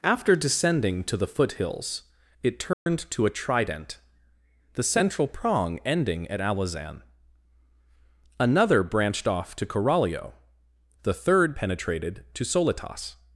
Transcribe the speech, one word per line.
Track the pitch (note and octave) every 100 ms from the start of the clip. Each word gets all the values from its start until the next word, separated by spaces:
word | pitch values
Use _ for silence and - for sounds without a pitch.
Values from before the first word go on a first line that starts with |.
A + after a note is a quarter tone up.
After | F3 B3 -
descending | F3 D3 - E3+ E3 G#2+ F2+
to | - G2
the | F#2+
foothills | - C3+ - F2 - - - _ _ _ _
it | B2 -
turned | - F3+ E3+ E3 -
to | - G#2+
a |
trident, | - - B2 G#2 D#2 D#2 - _ _ _ _ _ _ _
the | -
central | B2 - F#3+ - C#3
prong | - A#3 E3 E2+ E2+
ending | - E3 A#2 E2 E2
at | G2
Alazan. | G2 G2 F#2 D#2+ D2+ - - _ _ _ _ _ _ _ _ _ - _ _ -
Another | A#2+ D#3 A3 A2
branched | F2+ G#2+ G#2 G2+ -
off | F2+ - -
to |
Coralio; | G#2 G#2 A2+ E3+ G2+ D#2 - - _ _ _ _ _ _
the | G#2
third | F#2 - F#3+ E3
penetrated | C#3+ G2+ F2+ - E2 E2+ G2+ -
to | -
Solitas. | A#2+ F3+ D#3+ - - - - - _